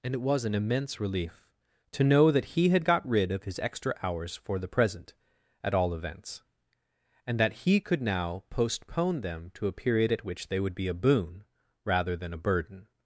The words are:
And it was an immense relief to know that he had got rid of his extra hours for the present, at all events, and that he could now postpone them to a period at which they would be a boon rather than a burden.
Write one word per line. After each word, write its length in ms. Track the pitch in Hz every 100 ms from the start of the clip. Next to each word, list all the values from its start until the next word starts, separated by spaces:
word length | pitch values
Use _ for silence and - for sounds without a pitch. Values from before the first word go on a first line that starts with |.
And 100 | 127
it 80 | 127
was 240 | 131 139
an 100 | 113
immense 440 | 104 107 127 139 -
relief 520 | 101 95 85 - _ _ _ _ _
to 120 | -
know 280 | 139 143 160
that 140 | 139
he 240 | - 165 175
had 160 | 185
got 220 | 160 170 131
rid 240 | 110 92
of 120 | 95
his 160 | - 90
extra 340 | - - 131 -
hours 340 | 92 85 85
for 220 | - - 95
the 100 | 92
present, 460 | - 110 87 - _ _ _ _ _
at 100 | 101
all 200 | 98 90
events, 480 | 82 80 - - - _ _ _ _ _ _ _ _ -
and 120 | 117
that 140 | 110
he 260 | - 180 196
could 220 | - 165
now 420 | 117 92 87 92 _
postpone 720 | - 117 - - - 175 170
them 300 | 92 82 85
to 140 | - 101
a 60 |
period 380 | - 123 113 113
at 140 | 117
which 220 | 101 90 -
they 120 | 95
would 160 | 98
be 120 | 90 92
a 60 |
boon 500 | 87 127 139 82 90 - _ _ _
rather 320 | - 90 90
than 180 | 87 87
a 40 | 82
burden. 500 | 101 90 82 95 98 _